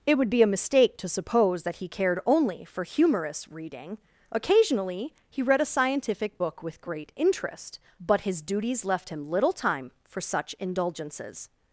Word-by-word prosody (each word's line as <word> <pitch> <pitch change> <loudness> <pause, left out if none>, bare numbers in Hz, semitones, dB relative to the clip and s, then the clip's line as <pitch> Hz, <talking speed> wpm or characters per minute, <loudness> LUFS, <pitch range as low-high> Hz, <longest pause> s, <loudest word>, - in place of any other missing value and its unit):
It 295 +1 +5
would 265 -4 +2
be 240 +1 +4
a 225 - +9
mistake 230 +5 +4
to 185 - -7
suppose 185 0 +2
that 175 0 -5
he 185 - -8
cared 180 0 0
only 265 - +2
for 185 - -7
humorous 175 - +1
reading. 160 +5 -12 0.3
Occasionally 240 - +2 0.2
he 270 - -5
read 270 +2 +4
a - - +3
scientific 255 -7 -1
book 165 -3 -4
with 165 -1 -9
great 155 -3 -9
interest, 380 - -1 0.2
but 200 +3 +2
his 190 -5 -4
duties 210 +6 -3
left 185 -1 -2
him 150 -2 -9
little 195 - +2
time 130 - -2
for 190 - -9
such 150 -3 -4
indulgences. 175 -5 -6
195 Hz, 170 wpm, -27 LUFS, 175-255 Hz, 0.3 s, a